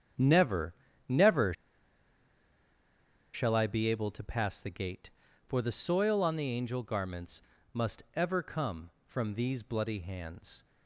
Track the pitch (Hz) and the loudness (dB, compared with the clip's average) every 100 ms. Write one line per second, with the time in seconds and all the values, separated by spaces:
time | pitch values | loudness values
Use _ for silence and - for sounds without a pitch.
0 | _ - 135 170 143 92 80 - _ _ | _ 2 6 8 6 2 -2 -8 _ _
1 | - 131 202 165 101 82 _ _ _ _ | -2 6 6 6 2 0 _ _ _ _
2 | _ _ _ _ _ _ _ _ _ _ | _ _ _ _ _ _ _ _ _ _
3 | _ _ _ - 120 110 110 110 110 110 | _ _ _ -2 2 2 2 2 0 0
4 | 107 - 104 123 101 - 104 87 95 92 | -2 -4 -6 -2 -2 -2 -10 -4 -6 -6
5 | - - _ _ _ 127 110 - - 180 | -14 -20 _ _ _ -2 0 -2 0 2
6 | 214 208 170 160 139 120 120 127 110 104 | 2 2 0 0 -2 -2 -2 -6 -2 -4
7 | 92 87 87 - - _ _ 120 110 - | -2 -6 -8 -12 -14 _ _ -2 -2 -4
8 | - - 170 185 - 160 131 82 85 _ | -8 -4 -2 -2 -4 -4 -4 -4 -12 _
9 | _ 127 110 104 123 131 107 110 110 107 | _ -4 -2 0 -2 -2 -4 -2 -2 -4
10 | 87 92 82 87 - - _ _ | -6 -8 -8 -10 -12 -14 _ _